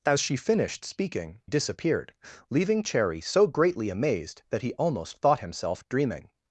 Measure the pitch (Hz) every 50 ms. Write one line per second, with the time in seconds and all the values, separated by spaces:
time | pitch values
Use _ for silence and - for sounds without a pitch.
0 | _ 147 143 139 - - 147 127 - - 220 202 117 87 - - - - - -
1 | 196 185 - 95 85 78 90 - _ - - 147 - - 95 - - 165 135 85
2 | 69 - _ _ - - - - _ _ 117 147 190 185 220 220 214 - - 123
3 | 107 90 80 82 - - - 185 208 175 - 151 165 180 - - 110 101 90 98
4 | 131 156 117 85 73 - - - _ _ - 110 - 120 - - 151 170 139 92
5 | 82 - - _ - 143 147 - 107 87 82 - - 85 90 - - _ 123 131
6 | 147 123 87 69 58 - _ _ _ _